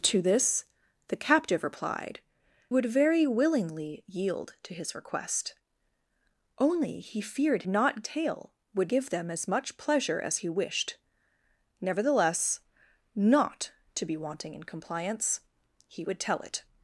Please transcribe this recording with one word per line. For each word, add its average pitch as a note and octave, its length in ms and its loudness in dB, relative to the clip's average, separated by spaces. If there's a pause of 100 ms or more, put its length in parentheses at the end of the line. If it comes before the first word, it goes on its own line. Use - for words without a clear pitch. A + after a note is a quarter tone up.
To G3 180 4
this F#3+ 440 2 (440)
the - 60 -2
captive D4 480 2
replied - 580 -6 (480)
would B3+ 160 2
very D4 420 4
willingly G3+ 800 0
yield F#3 560 -4
to - 100 -14
his E3+ 220 -8
request, - 580 -6 (1040)
only D4+ 420 2
he - 220 -6
feared C4+ 460 0
not G#3+ 360 2
tale - 500 -6 (220)
would F#3 180 2
give B3+ 220 0
them E3+ 200 -4
as E3 180 -6
much A3 300 -2
pleasure C#4+ 420 0
as - 180 -4
he F3 120 -4
wished; - 480 -2 (840)
nevertheless, F#3 800 2 (560)
not A3+ 560 4 (220)
to - 100 -4
be D#3+ 140 -4
wanting D#3 360 -10
in D#3+ 100 -12
compliance, E3+ 760 -4 (480)
he - 160 -12
would F#3+ 160 -4
tell - 200 0
it. - 260 -10 (180)